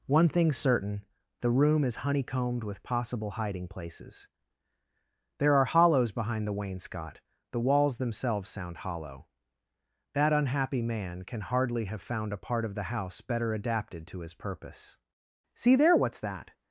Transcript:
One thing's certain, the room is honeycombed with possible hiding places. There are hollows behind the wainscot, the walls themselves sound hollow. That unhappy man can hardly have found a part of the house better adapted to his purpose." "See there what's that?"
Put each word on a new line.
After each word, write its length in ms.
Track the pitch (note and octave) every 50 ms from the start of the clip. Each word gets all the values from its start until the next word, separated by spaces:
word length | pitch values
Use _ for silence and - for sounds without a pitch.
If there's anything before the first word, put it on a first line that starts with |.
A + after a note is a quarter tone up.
| _
One 220 | - C#3 D#3 E3+ E3
thing's 280 | - F3 E3+ D#3+ C#3+
certain, 480 | - - C#3 B2 - - G#2 G#2 G2+ - _ _ _ _ _ _ _
the 100 | - A#2+
room 320 | A#2+ C3 C#3+ D3+ D#3 D3+ C#3+
is 140 | B2 A2+
honeycombed 640 | - - C#3+ C#3+ C#3+ C3 - - C3 B2 B2 B2 A#2+ A2+
with 200 | G#2 G2 - -
possible 480 | - B2 A#2+ A#2+ - - G#2+ G#2+ G#2
hiding 360 | - - A2 G#2 F#2+ F2+ F2+
places. 600 | F2 - F#2+ E2+ E2+ - - - - - - - _ _ _ _ _ _ _ _ _ _ _ _ _ _ _ _ _ _ _ _ _ _
There 180 | _ C#3+ D3 D3
are 100 | C#3 C3
hollows 460 | A#2+ - E3 F3 E3+ D#3 C3+ B2 G#2+
behind 360 | - A#2+ G#2 A2 A#2 A2 G#2+
the 60 | G#2 G2+
wainscot, 680 | G2+ G2+ G2 F#2 F2+ - - - F2 D#2+ D#2+ - - _ _ _ _ _ _
the 80 | - A#2+
walls 380 | A#2 C3 C#3 C#3+ D3 D3 B2
themselves 520 | - C3 A#2+ A2+ - - B2 A2 G#2 F#2+ -
sound 280 | - G2+ F2+ E2+ E2+
hollow. 500 | - - F#2+ F2 E2 D#2 C#2 C2+ C2+ - _ _ _ _ _ _ _ _ _ _ _ _ _ _ _ _ _ _
That 200 | C#3+ D3 D#3 D#3
unhappy 480 | D3+ D3 B2+ C3 C#3+ C3+ - C#3 B2
man 420 | A2+ A#2 A2+ A2 G2 F2+ F2 F2+ F#2
can 180 | - - A2
hardly 440 | G2 - B2 B2+ C3 B2 A#2+ A#2 A2
have 160 | F#2 A2 G2+
found 320 | - - B2 A2 G#2+ G#2+ G2+
a 40 |
part 280 | G2 - - B2 A#2 A2+
of 100 | G#2+ G2
the 140 | G2+ F#2 F2
house 320 | B2 A2+ F#2+ F#2+ - -
better 320 | - - A#2+ A#2 A#2 A2+ A2
adapted 540 | G#2+ G2+ A#2+ A2+ A2 G2+ _ - E2 D#2+
to 140 | - - F#2
his 120 | E2+ E2 -
purpose." 640 | _ - G#2 F#2 - - C#2+ - - - - - _ _ _ _ _ _ _ _ _ _ _ _
"See 220 | - - A#3+ C4
there 200 | B3 D4 E4+ F4+
what's 240 | A3 C3+ A#2 - -
that?" 320 | - G#2 F#2+ E2+ - - _ _ _ _